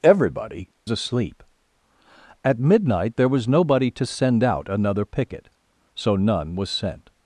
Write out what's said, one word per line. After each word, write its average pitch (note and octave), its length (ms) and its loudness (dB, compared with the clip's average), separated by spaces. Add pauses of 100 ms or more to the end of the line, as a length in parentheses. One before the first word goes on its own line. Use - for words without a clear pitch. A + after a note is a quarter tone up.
Everybody A#2 640 2 (200)
asleep; - 540 -4 (1000)
at C3 140 0
midnight B2 580 2
there B2+ 120 2
was B2+ 200 0
nobody C3+ 440 2
to - 140 -4
send B2 380 0
out D#2+ 240 -2
another G2+ 380 -2
picket, - 440 -8 (440)
so G#2 220 0
none F#2 400 0
was F#2+ 140 -6
sent. D#2+ 420 -8 (140)